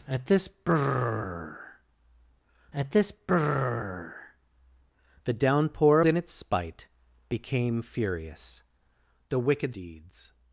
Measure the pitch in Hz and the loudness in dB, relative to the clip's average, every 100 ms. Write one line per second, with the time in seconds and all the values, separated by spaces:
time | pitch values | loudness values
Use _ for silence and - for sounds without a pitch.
0 | - 131 - 196 - _ - 165 139 131 | -4 -6 2 2 2 _ 0 2 2 0
1 | 120 110 95 85 80 76 - - _ _ | 0 -2 -4 -8 -10 -14 -18 -20 _ _
2 | _ _ _ _ _ _ _ 147 139 214 | _ _ _ _ _ _ _ -6 2 2
3 | 202 - - 180 147 139 127 117 104 90 | 2 -6 0 2 2 0 0 -2 -6 -8
4 | 82 - - _ _ _ _ _ _ _ | -10 -16 -20 _ _ _ _ _ _ _
5 | _ _ - 113 131 143 156 - 151 151 | _ _ -4 0 2 4 0 4 6 8
6 | 160 165 175 - - 92 85 - - _ | 6 2 -4 -10 -2 -2 -2 -12 -20 _
7 | _ _ _ 113 - 131 120 117 113 - | _ _ _ -8 -2 -2 0 -2 -4 -4
8 | 104 85 80 76 - - _ _ _ _ | -4 -4 -8 -12 -14 -14 _ _ _ _
9 | _ _ _ 131 123 147 143 104 87 80 | _ _ _ -2 0 0 -2 -8 -14 -16
10 | 85 - - _ _ | -18 -18 -18 _ _